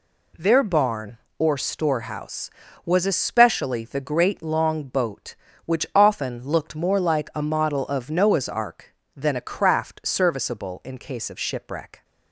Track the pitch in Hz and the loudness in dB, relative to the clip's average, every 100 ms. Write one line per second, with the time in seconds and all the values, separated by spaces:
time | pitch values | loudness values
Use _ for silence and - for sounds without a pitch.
0 | _ _ _ - 170 254 220 165 131 110 | _ _ _ -4 4 4 4 2 2 -2
1 | 107 117 _ _ 160 139 - - 151 127 | -8 -14 _ _ 0 0 -4 -2 0 0
2 | 113 101 - - - - - - - 180 | -4 -10 -10 -12 -12 -16 -20 -14 0 0
3 | 185 185 - - 240 - 135 120 113 139 | 0 -2 0 6 6 6 -2 -4 -4 -6
4 | 135 151 180 - 160 160 160 156 139 135 | -2 2 2 0 -4 0 0 -2 -4 -2
5 | 117 98 - - _ _ - 160 - - | -2 -4 -18 -20 _ _ -4 -4 2 6
6 | 208 208 131 120 131 156 - 156 175 196 | 6 4 -6 -6 0 -2 -2 -4 0 2
7 | 180 156 151 151 151 156 156 143 127 139 | 2 0 -2 -4 -2 0 0 0 -2 -4
8 | 127 160 214 165 - 110 101 - - _ | -2 2 4 2 0 -4 -6 -10 -20 _
9 | _ - 147 127 - - 190 139 - - | _ -2 -2 -2 -6 0 2 2 -2 -12
10 | - - 180 135 - 110 95 90 131 131 | -8 0 0 0 -6 -6 -6 -8 -12 -14
11 | - 123 - - - 123 - 87 - - | -8 -8 -8 -8 -6 -6 -6 -10 -10 -20
12 | _ _ _ | _ _ _